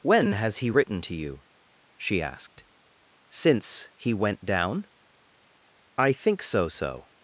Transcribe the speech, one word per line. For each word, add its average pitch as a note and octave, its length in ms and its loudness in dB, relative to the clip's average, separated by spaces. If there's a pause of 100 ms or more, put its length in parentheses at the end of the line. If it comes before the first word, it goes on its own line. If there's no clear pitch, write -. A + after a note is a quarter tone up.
"When D#3+ 300 4
has G#2 260 0
he A#2+ 140 -2
written G#2+ 320 2
to F2 120 -8
you?" D2 300 -8 (540)
she F#2+ 240 -2
asked. - 420 -10 (640)
"Since - 680 0
he A#2+ 180 -2
went G#2 320 -2
down?" G2 420 -2 (1080)
"I C3+ 160 4
think G#3 280 0
so F2 280 0
so. C2 400 -6 (140)